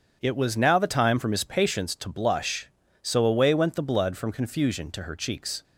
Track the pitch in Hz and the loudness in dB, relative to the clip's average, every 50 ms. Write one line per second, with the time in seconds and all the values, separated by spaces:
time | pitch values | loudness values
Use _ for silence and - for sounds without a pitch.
0 | _ _ _ _ - 127 120 131 131 120 110 110 120 147 170 185 202 - - 135 | _ _ _ _ -2 -2 0 0 -2 -2 0 2 4 4 4 4 2 2 2 4
1 | 117 113 117 127 - 113 104 98 - - - 185 196 196 - 107 92 85 - _ | 4 4 4 2 0 -2 -2 -2 -4 -2 0 0 0 0 0 -4 -4 -6 -8 _
2 | - 98 85 98 110 117 92 78 71 - - - - _ _ _ _ _ _ _ | -10 -10 -8 -2 0 0 0 0 -4 -6 -8 -8 -10 _ _ _ _ _ _ _
3 | - - - 123 117 113 113 117 131 143 156 156 165 165 - - 147 135 123 104 | -10 -2 0 2 4 4 4 4 4 4 4 4 0 0 -2 -4 -2 0 2 2
4 | 92 95 90 - - 110 - - 123 113 - 160 147 127 101 - 80 78 - 104 | 2 0 -2 -4 -6 -6 -2 -4 -4 -4 -2 0 0 0 0 -4 -8 -10 -10 -10
5 | 85 - 76 - - - - - - - - - _ _ _ | -10 -10 -8 -8 -6 -6 -6 -6 -6 -10 -10 -10 _ _ _